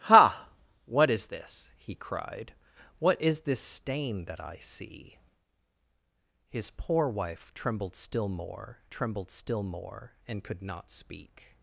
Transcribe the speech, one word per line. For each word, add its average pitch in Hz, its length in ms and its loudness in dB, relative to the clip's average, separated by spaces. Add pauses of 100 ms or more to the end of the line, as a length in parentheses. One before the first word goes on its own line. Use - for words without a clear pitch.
"Ha! 208 440 10 (360)
what 135 240 6
is 113 180 0
this?" - 500 -12
he - 180 -10
cried, 92 580 -8 (460)
"what 175 220 2
is 156 200 2
this 135 180 -2
stain 131 680 -2
that 82 140 -10
I 80 180 -12
see!" - 640 -12 (1300)
His 113 220 -6
poor 165 360 0
wife 95 460 -6
trembled 101 420 -4
still - 320 -2
more 95 600 -8
trembled 104 420 -6
still 110 320 -4
more, 95 520 -8 (140)
and 107 160 -6
could 92 200 -10
not 95 280 -10
speak. - 640 -14 (100)